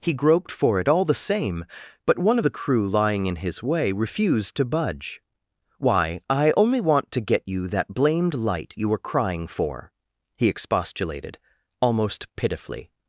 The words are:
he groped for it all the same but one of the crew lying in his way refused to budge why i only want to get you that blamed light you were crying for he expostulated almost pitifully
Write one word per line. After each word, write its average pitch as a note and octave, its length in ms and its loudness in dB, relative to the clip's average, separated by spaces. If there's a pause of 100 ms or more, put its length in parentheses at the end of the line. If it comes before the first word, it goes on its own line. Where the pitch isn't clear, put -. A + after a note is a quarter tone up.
he E3 120 0
groped D3+ 380 2
for A2 280 2
it F2+ 80 0
all F3 180 4
the D#3 80 2
same A2+ 520 -2 (400)
but - 120 2
one A3+ 220 2
of F#3+ 60 -2
the D3 60 4
crew A2+ 380 0
lying G#2 380 2
in F2+ 100 0
his E2+ 260 -6
way C3+ 300 0
refused A2+ 640 0
to C3+ 100 0
budge A#2+ 560 -4 (560)
why F2+ 520 0
i C#3+ 260 4
only A#3+ 240 4
want D#3 320 2
to B2+ 80 0
get G#2+ 260 0
you F#2 220 -4
that F#2+ 260 -2
blamed D#3+ 400 2
light G#2+ 420 -4
you G#2+ 120 -2
were G#2 100 2
crying F#2 480 -2
for D2 460 -6 (440)
he A#2 120 2
expostulated F2 880 -4 (440)
almost A2+ 540 0
pitifully D#2+ 540 -6 (180)